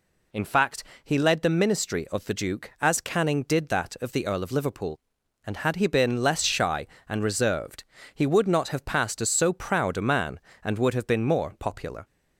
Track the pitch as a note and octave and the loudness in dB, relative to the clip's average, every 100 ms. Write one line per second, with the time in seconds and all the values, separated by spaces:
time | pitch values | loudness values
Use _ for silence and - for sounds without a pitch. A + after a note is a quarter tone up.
0 | _ _ _ G#2+ G2 C#3 C3+ - - - | _ _ _ -6 0 2 2 -4 -18 -20
1 | - D3 D3+ D#3+ E3 E3 G#3 G#3 - F#2 | -2 2 2 2 2 2 2 0 -2 -4
2 | D2+ G2 - G2+ G2 F#2+ - _ D3+ - | -4 -6 -4 -4 -2 -4 -8 _ 0 0
3 | - F3 D#3 C#3+ C3+ D#3+ D3+ F#2+ E2 - | -2 0 0 0 2 0 2 -2 -2 -8
4 | B2 C#3 G2 F#2+ F2+ C3+ C#3 - F#2 D#2 | -4 -2 0 -2 -2 -2 -2 -4 -8 -8
5 | _ _ _ _ - G#2 D#3 E3 G3 C#3 | _ _ _ _ -12 -4 -4 0 2 4
6 | B2 A#2+ C3 D#3+ - - F#2+ D2+ C#2+ - | 2 2 0 0 -2 0 0 0 -6 -18
7 | - G#2+ G#2+ G2 A#2+ E2+ G#1 - - - | -6 -2 0 2 0 0 -6 -14 -20 -20
8 | - - C#3+ F3+ G3 E3+ C3+ C#3 - D3+ | -20 -2 2 4 4 0 0 -6 -2 -2
9 | A2+ - A2+ - E3+ F3+ - F#3+ G2+ F#2 | -2 -2 0 2 2 0 -2 0 2 0
10 | A2 C#3 D#2 B1+ - - - G#2+ B2+ B2 | 0 0 0 -8 -18 -8 -4 2 2 2
11 | A#2 A2+ A#2 D#3 D2+ - - - - A#1+ | 0 0 2 0 -2 -4 -6 -6 -10 -10
12 | - _ _ | -16 _ _